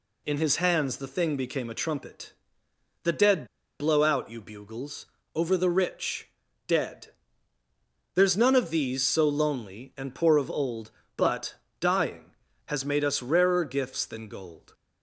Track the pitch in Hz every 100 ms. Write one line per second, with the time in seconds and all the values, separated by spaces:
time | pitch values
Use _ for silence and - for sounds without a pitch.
0 | _ _ - 147 156 - 180 165 139 123
1 | 131 - 165 139 127 135 117 117 - 147
2 | - - - _ _ _ _ _ _ _
3 | 170 160 208 185 123 _ _ _ 147 151
4 | 151 139 110 113 104 104 104 113 143 -
5 | - _ _ 156 170 185 180 175 170 -
6 | - - - _ _ _ - 165 113 -
7 | - _ _ _ _ _ _ _ _ _
8 | _ - 190 165 247 262 180 160 131 131
9 | - - 151 143 151 135 101 101 131 -
10 | 135 - 170 151 131 151 135 113 107 _
11 | _ - 165 123 - - _ _ 175 190
12 | 139 82 80 _ _ _ - 143 135 147
13 | 143 - 123 170 180 180 151 139 127 -
14 | - 113 110 107 92 80 - _ _ _